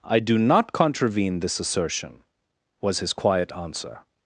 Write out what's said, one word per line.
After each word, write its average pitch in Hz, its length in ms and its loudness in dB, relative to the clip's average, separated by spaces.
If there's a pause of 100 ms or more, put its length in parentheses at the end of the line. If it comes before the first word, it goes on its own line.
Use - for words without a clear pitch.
"I - 160 2
do 113 180 2
not 147 340 4
contravene 104 680 0
this 87 200 -4
assertion," 78 640 -4 (580)
was 98 180 -2
his 90 140 -4
quiet 92 420 2
answer. 85 440 -10 (260)